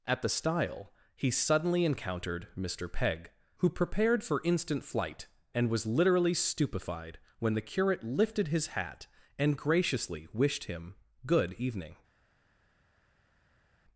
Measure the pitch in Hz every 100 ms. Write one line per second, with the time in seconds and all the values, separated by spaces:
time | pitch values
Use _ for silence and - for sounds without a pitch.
0 | - 127 - - 160 170 98 - - _
1 | _ _ 131 - - 156 170 175 170 135
2 | 95 90 87 87 - - 92 - 87 -
3 | 117 82 85 _ _ _ 180 - 180 -
4 | 220 233 - 143 165 170 - 147 - 117
5 | 82 76 - _ _ 120 120 110 107 120
6 | 180 180 175 175 - - 143 92 - 85
7 | 82 - - _ 113 110 - - 190 185
8 | 113 139 220 - 165 160 - - 82 -
9 | - - - - 147 143 143 135 - 120
10 | - 80 78 110 139 - - 85 85 -
11 | _ _ 127 165 90 92 123 107 78 -
12 | _ _ _ _ _ _ _ _ _ _
13 | _ _ _ _ _ _ _ _ _